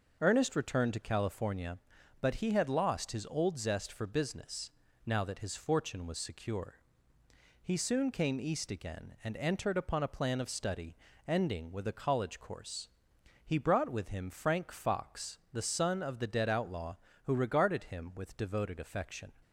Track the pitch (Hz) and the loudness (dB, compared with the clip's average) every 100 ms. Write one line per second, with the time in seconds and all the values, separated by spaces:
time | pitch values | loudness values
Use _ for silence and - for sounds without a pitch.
0 | _ _ 160 240 262 156 - 131 120 110 | _ _ 6 6 6 0 2 2 4 0
1 | - 110 101 - 107 95 87 87 _ - | 2 2 2 0 -2 0 -4 -6 _ -20
2 | - - 131 127 220 208 139 139 185 110 | -20 0 0 2 2 2 4 4 2 0
3 | - 113 101 147 180 151 110 101 - - | -4 -6 -4 2 2 2 0 0 -2 -8
4 | 107 147 143 82 - - - _ _ _ | -4 -2 -2 -6 -10 -10 -10 _ _ _
5 | - 110 98 98 101 - - 156 - 95 | 0 0 0 -4 -6 -6 2 2 2 -8
6 | 85 80 - - - 104 85 - _ _ | -6 -6 -8 -8 -4 -4 -4 -14 _ _
7 | _ _ _ - - _ - 180 - 247 | _ _ _ -20 -20 _ -4 -2 2 2
8 | 277 - 151 131 139 160 - 101 87 80 | 2 2 2 2 -2 -2 -4 -6 -6 -10
9 | 87 - 110 107 151 190 208 185 - 156 | -12 -8 -6 -2 0 2 2 0 0 -2
10 | 143 - 131 127 123 - 104 87 82 - | -2 0 0 0 -2 -2 -2 -4 -6 -14
11 | - - - 175 180 92 82 92 101 - | -20 -14 0 2 2 0 -4 -4 -4 -2
12 | - 135 98 - - 87 - - - _ | 0 2 0 -6 -12 -12 -10 -12 -12 _
13 | _ _ - - - 156 160 208 294 117 | _ _ -20 -20 -2 2 6 4 4 -2
14 | 95 101 92 - 156 170 - - 120 101 | -2 -4 -4 0 2 2 0 -2 0 0
15 | - - - - _ 117 - - 170 185 | -2 -12 -12 -12 _ -4 -2 2 2 2
16 | 147 120 117 113 110 110 98 87 82 87 | -2 -2 0 2 2 2 0 -4 -6 -8
17 | - - - 127 123 147 196 156 - 90 | -18 -10 0 2 4 4 4 2 -4 -8
18 | 85 92 95 - 104 107 101 82 78 104 | -8 -8 -10 -4 -2 0 -2 -4 -6 -6
19 | 87 - 95 - _ | -6 -10 -14 -18 _